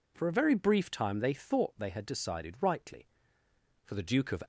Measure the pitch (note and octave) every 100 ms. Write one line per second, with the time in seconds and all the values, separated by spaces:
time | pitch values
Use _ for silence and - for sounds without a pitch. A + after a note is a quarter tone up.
0 | _ - E3+ E3+ D#4 A3+ G3 G#3 - -
1 | G#2 G#2 B2 C#3 - C4+ G#3+ - G2+ F#2+
2 | G#2 C#3 - E2+ D#2+ G#2+ F#3+ D#3 - A#1+
3 | - _ _ _ _ _ _ _ - G2+
4 | E2+ B2+ C3 F#2